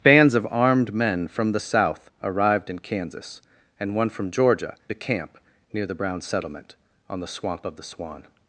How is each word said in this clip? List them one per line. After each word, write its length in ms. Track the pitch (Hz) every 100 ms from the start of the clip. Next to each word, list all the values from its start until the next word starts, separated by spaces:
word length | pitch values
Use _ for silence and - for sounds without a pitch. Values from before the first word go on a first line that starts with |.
Bands 300 | 139 147 147
of 140 | 120 104
armed 460 | 117 127 131 113
men 320 | 107 113 90 85
from 240 | - 110
the 80 | 104
South 500 | - 113 90 - _ _
arrived 480 | 98 95 104 104 -
in 80 | 90
Kansas, 640 | - 104 85 - - - _ _ _ _
and 160 | 101
one 140 | 104 113
from 220 | - 95
Georgia 420 | 107 127 98 80 - -
to 80 | -
camp 420 | - 107 78 _ _ _ _
near 140 | 107 98
the 80 |
Brown 280 | 95 98 90
settlement 520 | - 98 82 73 - - _ _ _
on 120 | 95
the 80 | 85
Swamp 380 | - 101 87 92
of 100 | 78
the 80 |
Swan. 460 | - - 82 71 - _